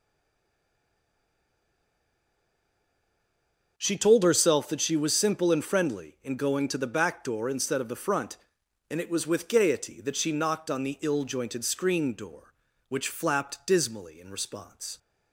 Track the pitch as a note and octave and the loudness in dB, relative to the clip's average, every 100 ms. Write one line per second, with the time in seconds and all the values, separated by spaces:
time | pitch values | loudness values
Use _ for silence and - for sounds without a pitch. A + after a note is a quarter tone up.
0 | _ _ _ _ _ _ _ _ _ _ | _ _ _ _ _ _ _ _ _ _
1 | _ _ _ _ _ _ _ _ _ _ | _ _ _ _ _ _ _ _ _ _
2 | _ _ _ _ _ _ _ _ _ _ | _ _ _ _ _ _ _ _ _ _
3 | _ _ _ _ _ _ _ _ - G3 | _ _ _ _ _ _ _ _ -2 2
4 | G3+ A3+ F3 D3+ F3 D3 - D3+ - D#3+ | 8 8 8 6 6 4 2 -2 0 2
5 | D3+ - G#3 F#3 F3 D#3+ - G3 E3+ G2 | 2 2 2 2 2 2 2 0 0 -2
6 | D#2+ _ C3+ B2+ C#3 C#3 C#3 B2+ C3 D#3 | -10 _ -8 -2 0 0 0 -2 -2 0
7 | E3+ - - A2 B2 C3+ - C#3+ A#2 A#2+ | 0 -2 -6 -4 -4 -4 -2 -2 -4 -6
8 | - F#3 G#2 - _ _ _ _ _ D3+ | -2 -2 -2 -12 _ _ _ _ _ -8
9 | E3+ E3+ C#3+ E3 - A#3 F#3+ B2 - A#2 | -4 -4 -2 -4 2 4 4 0 -6 -8
10 | A#2 C#3+ D#3+ D3+ D#3 D#3 - C3+ C3+ C#3+ | -6 -4 -2 0 -2 -2 -4 -4 -4 -4
11 | D#3 D3 C3 C3 A#2 A#2+ - - F#3 F3+ | -2 -2 -2 -4 -4 -4 -4 -2 0 0
12 | C#3+ G#2+ F#2+ D2 - _ _ _ _ C3 | -2 -4 -12 -16 -20 _ _ _ _ -6
13 | - - E3 C#3 C#3 - - F#3 A2+ A2 | -6 -4 0 0 -2 -12 0 2 2 -6
14 | E2+ D#2 F2+ G2 - G#2 F2 _ - - | -14 -18 -14 -10 -8 -10 -16 _ -14 -14
15 | _ _ _ | _ _ _